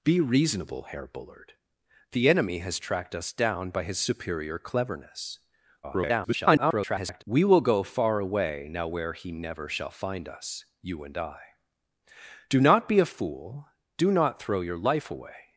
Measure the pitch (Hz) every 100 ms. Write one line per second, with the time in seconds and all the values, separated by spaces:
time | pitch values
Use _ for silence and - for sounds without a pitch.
0 | - 180 139 131 156 104 71 65 - 73
1 | 65 65 64 - - _ _ _ _ _
2 | _ 123 127 180 101 87 92 - - 90
3 | 87 90 - - 113 90 92 92 85 95
4 | - 120 - 82 76 85 - 120 123 82
5 | 67 - - - _ _ _ _ 71 92
6 | 80 117 92 - - 156 147 113 98 98
7 | 92 - - 123 202 185 120 104 92 -
8 | 113 107 95 101 85 73 73 85 82 85
9 | 82 82 92 82 82 78 73 - 73 -
10 | 95 95 78 - - - - _ 87 82
11 | 71 78 80 - - _ _ _ _ _
12 | _ - - - _ 131 139 214 - 208
13 | 170 - 87 67 82 139 - _ _ -
14 | 180 185 147 - - 98 87 85 107 151
15 | - 143 - - -